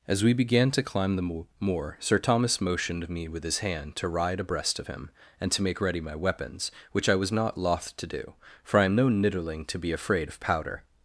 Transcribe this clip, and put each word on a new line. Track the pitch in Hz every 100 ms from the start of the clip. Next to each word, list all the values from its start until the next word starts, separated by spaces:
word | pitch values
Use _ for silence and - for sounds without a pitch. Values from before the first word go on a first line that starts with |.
| -
As | 101
we | 110
began | 123 120 120 131
to | 135
climb | - 98 95
the | 95 90 82 82 _
moor, | 98 87 76 -
Sir | - 104
Thomas | - 117 120 -
motioned | 92 87 - 85 82
me | 85 82
with | 82
his | 82 -
hand | 101 82 76 -
to | 92
ride | 85 87 92
abreast | 92 85 - -
of | -
him, | - - _ - _
and | 95
to | -
make | 95 87
ready | 95 87
my | 78
weapons, | 78 92 - 62 78 - - -
which | 104 101
I |
was | 95 95
not | 110 113 -
loth | 87 87 - -
to | -
do, | 71 - - - -
for | - 104
I |
am | 95
no | 104 131
nidderling | 101 101 90 82 78 78
to | 90
be | 85
afraid | 80 - 92 76
of | -
powder. | - 82 78 - _ _